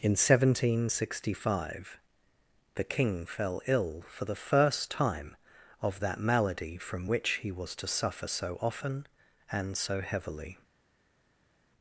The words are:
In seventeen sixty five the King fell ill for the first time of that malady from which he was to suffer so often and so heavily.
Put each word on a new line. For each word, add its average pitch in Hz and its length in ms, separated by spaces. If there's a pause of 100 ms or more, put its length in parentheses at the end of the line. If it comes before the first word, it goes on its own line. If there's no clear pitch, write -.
In 104 120
seventeen 120 720
sixty - 640
five 82 500 (760)
the 98 100
King 101 400
fell 95 420
ill 87 400
for - 160
the 104 180
first - 480
time 78 460 (460)
of 101 180
that 95 220
malady 98 560
from 90 320
which - 340
he 107 100
was 90 260
to - 100
suffer - 420
so 90 340
often 135 460 (420)
and 98 280
so 98 240
heavily. 80 560 (1200)